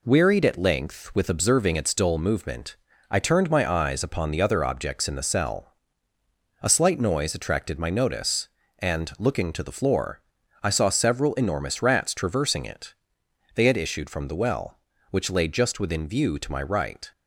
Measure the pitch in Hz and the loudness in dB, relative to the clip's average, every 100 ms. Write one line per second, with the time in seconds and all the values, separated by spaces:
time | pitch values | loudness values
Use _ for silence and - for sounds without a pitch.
0 | 117 143 185 202 147 - 92 69 76 - | 4 6 6 4 2 2 2 2 -4 -10
1 | - 101 - 82 90 131 98 78 - - | -4 -2 0 0 4 4 4 0 -2 0
2 | 92 82 85 110 - 60 - - _ _ | 0 2 0 0 -4 -10 -12 -18 _ _
3 | _ 101 - 170 180 156 82 85 73 67 | _ -2 2 2 4 2 2 0 0 -2
4 | 80 - 78 78 104 101 65 65 73 67 | -4 -4 -2 0 2 2 0 -2 -6 -4
5 | - 69 - 101 67 50 - _ _ _ | -6 -4 -2 -2 -2 -6 -12 _ _ _
6 | _ _ _ _ _ _ 107 - 175 165 | _ _ _ _ _ _ 0 4 4 4
7 | 113 78 78 92 - 73 - 78 82 101 | 0 2 -2 -4 -2 -2 -2 -4 -2 0
8 | 131 - - - - _ _ _ 92 80 | 0 -2 -4 -4 -6 _ _ _ -2 -2
9 | 80 - 120 - 87 - 67 - 139 98 | -4 0 0 0 -4 -4 -8 -4 0 0
10 | 55 - _ _ _ _ 104 - 101 - | -2 -10 _ _ _ _ -2 2 2 4
11 | 117 123 147 - 110 73 69 - 120 127 | 2 2 0 2 0 0 -4 0 2 2
12 | - - 90 117 147 - 57 - - _ | 0 -4 -2 0 0 -2 -6 -14 -18 _
13 | _ _ _ _ _ - 120 113 80 - | _ _ _ _ _ 2 4 4 -2 -6
14 | 71 - 69 80 120 69 50 _ _ _ | -6 -6 -6 -2 -2 -2 -8 _ _ _
15 | _ 95 - 92 82 - 120 - 95 80 | _ -2 0 0 0 2 0 0 -4 -2
16 | 78 120 135 73 - 69 69 101 60 50 | -2 0 0 -2 -4 -6 -2 -2 -2 -8
17 | - _ | -18 _